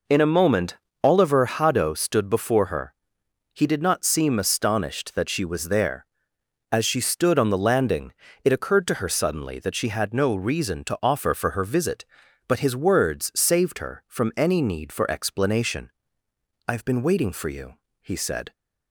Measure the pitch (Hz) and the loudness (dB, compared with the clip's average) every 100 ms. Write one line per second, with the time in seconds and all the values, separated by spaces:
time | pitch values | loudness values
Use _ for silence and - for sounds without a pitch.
0 | _ 143 151 170 180 101 90 - _ _ | _ 4 4 4 4 4 0 -8 _ _
1 | 135 185 175 139 123 - 156 123 78 78 | 4 4 4 4 2 2 2 4 0 -2
2 | - 110 101 110 - 110 95 78 67 _ | 0 0 0 -2 2 2 2 -4 -8 _
3 | _ _ _ _ _ - 147 151 180 180 | _ _ _ _ _ -2 0 0 0 0
4 | - - 156 113 95 - 107 110 76 - | 0 2 2 2 0 0 0 0 -2 -6
5 | - - 85 - 90 85 85 104 90 65 | -6 -4 -2 -4 -4 -6 -2 0 0 -4
6 | _ _ _ _ _ _ _ 131 - 127 | _ _ _ _ _ _ _ -2 0 -2
7 | - - 175 160 110 95 104 127 127 80 | -2 0 2 4 2 2 2 2 2 -2
8 | 67 _ - - 135 127 - 196 175 - | -4 _ -20 -2 0 0 2 0 0 -4
9 | 90 - 87 76 67 64 95 - 120 104 | -2 -2 -2 -4 -8 -8 -6 -4 -4 -2
10 | 104 117 143 98 98 165 120 76 - - | -2 0 0 0 -2 -2 -4 -6 -6 -2
11 | 120 143 82 - 85 82 95 156 131 - | 0 0 -2 0 -2 -2 -2 -2 -2 -6
12 | - - _ _ - 123 143 123 170 185 | -12 -20 _ _ -4 0 0 0 2 4
13 | 85 73 - - - 175 180 - 67 64 | 4 0 -6 -2 2 2 0 -4 -12 -12
14 | _ - 113 113 160 185 123 82 78 - | _ -2 -2 2 2 2 0 -2 -8 -4
15 | - 76 - - 98 113 117 73 62 _ | -4 -2 -6 -2 0 2 -2 -6 -12 _
16 | _ _ _ _ _ _ - 117 - 123 | _ _ _ _ _ _ -6 -4 -2 -2
17 | 135 190 110 - 78 69 67 - _ _ | 0 -2 -2 -4 -8 -10 -14 -20 _ _
18 | - 92 - 62 62 _ _ _ _ | -10 -8 -6 -8 -10 _ _ _ _